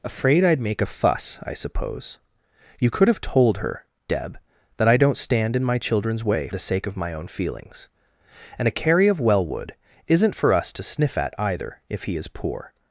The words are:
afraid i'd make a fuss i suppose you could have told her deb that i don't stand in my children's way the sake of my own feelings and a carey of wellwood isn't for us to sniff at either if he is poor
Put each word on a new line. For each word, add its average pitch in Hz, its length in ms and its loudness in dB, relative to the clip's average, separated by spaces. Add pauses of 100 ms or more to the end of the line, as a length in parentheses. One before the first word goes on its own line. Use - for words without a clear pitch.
afraid 139 400 2
i'd 170 160 4
make 107 220 -2
a 104 40 4
fuss - 580 -2
i - 100 -8
suppose - 640 -4 (640)
you 123 100 2
could 190 180 4
have 226 140 0
told 117 380 2
her - 260 -6 (220)
deb 67 300 -4 (400)
that 110 100 4
i 120 100 6
don't 139 200 4
stand 113 380 0
in 131 80 0
my 123 140 0
children's 113 460 -2
way 80 260 0
the 92 100 -6
sake - 280 -2
of 95 100 -6
my 85 160 -4
own 80 140 -8
feelings - 600 -6 (720)
and 117 80 0
a 113 40 4
carey 175 360 2
of 190 140 0
wellwood 90 540 0 (320)
isn't 180 280 4
for 120 180 2
us 87 200 0
to - 100 -8
sniff - 340 -2
at 71 220 -4
either 92 500 -4
if 104 140 -6
he 90 140 -4
is 78 100 -6
poor - 460 -8 (180)